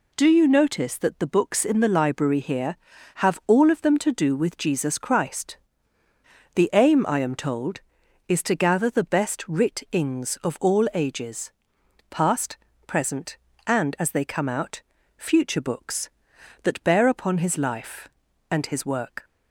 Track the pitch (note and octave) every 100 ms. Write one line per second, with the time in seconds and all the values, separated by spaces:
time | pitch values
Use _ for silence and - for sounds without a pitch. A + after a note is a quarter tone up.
0 | _ - D4+ E4 D4+ C#4 D4 - B2+ -
1 | - - D#3+ F#3+ - - - A3 A3+ F3+
2 | D3+ C#3 C#3+ C#3+ C3+ C3 C3 F3+ _ -
3 | - - F#3+ F3+ - A#3 D#4 E4 D4+ D4
4 | D#4 B3 C#3+ C3+ E3+ - D#3+ C#3 D3 -
5 | - A#3+ D3+ - - - _ _ _ _
6 | _ _ _ _ _ - F3 G3 C4+ D4
7 | - C#3+ C3 C3 D3 A#2+ C3+ F#3+ _ _
8 | _ _ - F3+ - F#3 F3+ F#3 A#3 A3+
9 | F3 F#3 G#3 - - E3 B3 - - F#3
10 | C#3 B2+ B2 - F3 - F#3 G3+ A3+ F3+
11 | C#3+ - A#2 A2 - _ _ _ _ _
12 | _ - D#3+ B3 - - _ _ - E3
13 | C3+ C3+ - - _ _ - A#3 D3 -
14 | E3 D3+ C#3 - C#3 B2 E3+ - _ _
15 | _ _ - D#4+ - D#3+ C3+ A#2+ - -
16 | - _ _ _ - - - - - F3
17 | B3 B3+ F#3+ F#3 F3 D#3+ C3+ A2+ - -
18 | - _ _ _ _ D#3 - C#3 C3+ C3
19 | A#2 - _ _ _